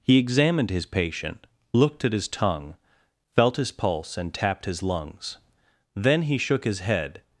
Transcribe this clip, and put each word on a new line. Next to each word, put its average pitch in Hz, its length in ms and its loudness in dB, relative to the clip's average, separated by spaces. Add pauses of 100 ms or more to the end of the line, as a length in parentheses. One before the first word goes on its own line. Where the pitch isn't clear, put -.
He 127 140 6
examined 131 520 2
his 90 160 -2
patient, 85 600 -4 (260)
looked 147 300 2
at 117 100 0
his 101 140 -2
tongue, 78 480 -4 (600)
felt 117 220 4
his 101 140 -4
pulse 85 460 -4
and 87 160 -6
tapped 98 320 -2
his 90 180 -6
lungs. 82 540 -6 (580)
Then 139 280 2
he 147 140 0
shook 131 260 0
his 101 160 -2
head. 90 420 -2 (200)